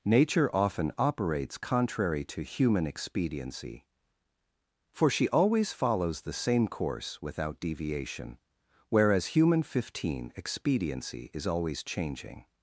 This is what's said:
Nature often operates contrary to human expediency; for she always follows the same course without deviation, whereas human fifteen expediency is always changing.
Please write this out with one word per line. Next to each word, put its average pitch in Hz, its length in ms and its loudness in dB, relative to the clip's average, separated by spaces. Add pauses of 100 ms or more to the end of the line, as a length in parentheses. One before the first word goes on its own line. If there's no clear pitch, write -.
Nature 139 480 6
often 95 460 2
operates 87 640 0
contrary 104 640 0
to - 180 -8
human 98 460 2
expediency; 69 960 -6 (1040)
for 156 200 2
she - 180 2
always 208 460 2
follows 90 480 0
the 78 100 -8
same 120 360 2
course - 520 -6
without 76 400 -6
deviation, 71 760 -6 (500)
whereas 104 480 4
human 160 260 6
fifteen 73 760 -4
expediency 76 960 -4
is 78 160 -4
always 82 340 0
changing. 71 600 -6 (180)